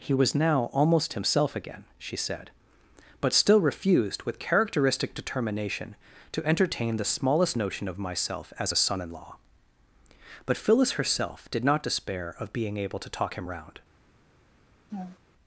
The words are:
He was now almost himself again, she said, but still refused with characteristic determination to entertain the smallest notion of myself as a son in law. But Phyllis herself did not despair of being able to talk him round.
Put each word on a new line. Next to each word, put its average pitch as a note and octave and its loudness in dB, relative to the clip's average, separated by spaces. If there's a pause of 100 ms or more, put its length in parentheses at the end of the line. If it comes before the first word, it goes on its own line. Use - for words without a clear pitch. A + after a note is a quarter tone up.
He C#3 2
was C3 4
now D3 2
almost D#3 4
himself C#3 0
again, - -8 (160)
she - -8
said, - -6 (720)
but C3 0
still G#3 6
refused C#3+ 2
with - -6
characteristic D3+ 2
determination G#2 -4 (360)
to - -4
entertain D3+ 2
the G#2+ -2
smallest D3+ 2
notion G2+ -2
of F2+ -8
myself F2+ -6
as G#2+ -2
a - -4
son - 0
in E2+ -6
law. E2+ -14 (1080)
But B2 0
Phyllis B3 4
herself - -4
did A#2 -2
not D3 4
despair F2+ -4
of G#2 -8
being G#2+ -2
able G2+ -4
to - -10
talk - -4
him F#2+ -8
round. E2 -12 (1700)